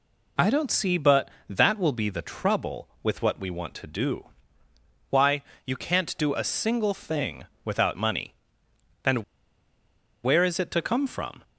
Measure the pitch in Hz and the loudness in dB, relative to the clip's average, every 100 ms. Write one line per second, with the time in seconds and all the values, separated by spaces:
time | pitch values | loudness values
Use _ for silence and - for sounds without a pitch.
0 | _ _ _ - 175 277 302 - 190 180 | _ _ _ 0 2 2 0 -2 0 2
1 | 143 139 - - - 98 143 214 175 117 | 4 4 2 -16 -8 2 2 4 0 0
2 | 104 87 - - 196 208 87 60 - - | -2 -2 -8 -2 0 0 -2 -8 -12 -4
3 | 113 - 113 - 95 87 85 - 80 80 | -4 0 0 0 -6 -4 -6 -8 -8 -4
4 | 139 117 - - _ _ _ _ _ _ | -2 -2 -8 -20 _ _ _ _ _ _
5 | _ 135 139 143 - - - 131 - 180 | _ 4 4 2 -6 -14 -6 -6 0 -2
6 | 175 - 151 - - - 220 240 208 196 | -2 -2 0 0 -4 -2 -2 0 -2 -4
7 | - 156 110 67 - _ - 101 95 - | -4 -4 -2 -6 -16 _ -4 0 0 2
8 | 110 82 - _ _ _ _ _ _ _ | -2 -2 -8 _ _ _ _ _ _ _
9 | - 127 101 _ _ _ _ _ _ _ | 0 0 -4 _ _ _ _ _ _ _
10 | _ _ 127 160 180 175 165 170 - 247 | _ _ 2 4 2 0 -2 -2 0 0
11 | 277 - 69 - _ | 0 -4 -8 -10 _